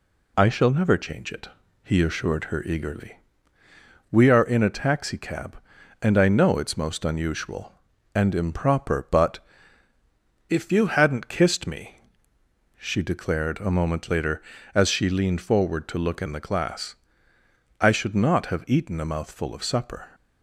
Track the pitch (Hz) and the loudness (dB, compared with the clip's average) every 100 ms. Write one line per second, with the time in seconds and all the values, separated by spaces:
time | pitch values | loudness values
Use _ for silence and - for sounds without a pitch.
0 | _ _ _ - 104 - 127 139 185 90 | _ _ _ 2 2 4 2 2 2 0
1 | - 80 - - - _ _ _ - 95 | 0 -12 -14 -14 -18 _ _ _ 0 2
2 | 80 - 85 80 - 78 - 80 76 76 | 2 0 -2 -2 -4 -6 -4 -4 -6 -10
3 | - - _ _ _ _ _ - _ _ | -16 -20 _ _ _ _ _ -20 _ _
4 | _ 107 127 120 113 120 104 - 135 147 | _ 6 8 6 4 2 2 0 -2 -2
5 | - - - 80 - - _ - - _ | -4 -10 -10 -10 -10 -16 _ -20 -20 _
6 | 110 101 98 104 180 85 71 - 78 - | 2 4 6 6 4 2 -2 -4 -4 -4
7 | 80 78 82 76 - 50 - _ _ _ | -4 -2 -4 -4 -8 -10 -14 _ _ _
8 | _ 104 101 90 85 80 139 139 - 71 | _ 0 2 2 -2 -2 0 0 0 -4
9 | - 82 82 - _ _ _ _ _ _ | 2 2 2 -2 _ _ _ _ _ _
10 | _ _ _ _ _ 165 - 190 208 - | _ _ _ _ _ -4 2 2 2 2
11 | 151 123 - - 175 - - 73 - _ | 2 0 -8 2 2 2 -8 -10 -16 _
12 | _ _ _ _ _ _ _ _ - - | _ _ _ _ _ _ _ _ -6 -4
13 | 85 85 - 80 78 78 101 90 85 82 | -2 -4 -2 -2 -2 -4 -2 0 0 -2
14 | - 85 78 78 - - - 104 95 - | -2 -2 -2 -6 -10 -20 -2 2 2 2
15 | 95 92 95 87 - 107 90 82 - 87 | 0 0 0 -2 0 0 2 -4 -6 -4
16 | 85 87 92 76 - 95 71 - - - | -4 -4 -8 -10 -6 -4 -4 -8 -14 -16
17 | _ _ _ _ _ _ _ _ 107 110 | _ _ _ _ _ _ _ _ 2 2
18 | 107 104 123 - - 85 - 139 165 82 | -2 0 2 0 -2 -8 0 -2 -2 -6
19 | 78 78 73 - 73 - - 123 - - | -4 -6 -8 -10 -10 -8 -4 -4 -6 -16
20 | - _ _ _ | -18 _ _ _